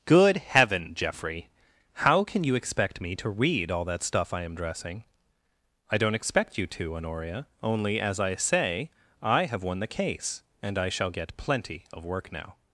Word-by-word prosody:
"Good 190 +5 +9
heaven, 100 - +5
Geoffrey! 80 0 -4 0.4
How 190 - +6
can 210 -2 -2
you 130 -4 +2
expect 115 -6 -1
me 90 0 -5
to 110 - -4
read 110 - +1
all 85 -1 -2
that 85 -1 -4
stuff - - 0
I 90 - -3
am 85 -1 -9
dressing?" 85 +4 -7 0.9
"I - - +3
don't 110 -1 +2
expect 190 - 0
you 100 - 0
to, 85 -3 -7
Honoria; 80 - -7
only, 110 -1 0
as 105 -2 -1
I 95 -2 0
say, - - +2 0.3
I - - +4
have - - -5
won 90 0 -3
the 110 - -3
case, - - -3 0.2
and 100 -1 -5
I 90 0 0
shall 95 0 -1
get 85 -1 -8
plenty - - -3
of 80 +1 -14
work 95 +2 -6
now." - - -11
95 Hz, 185 wpm, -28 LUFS, 85-110 Hz, 0.9 s, Good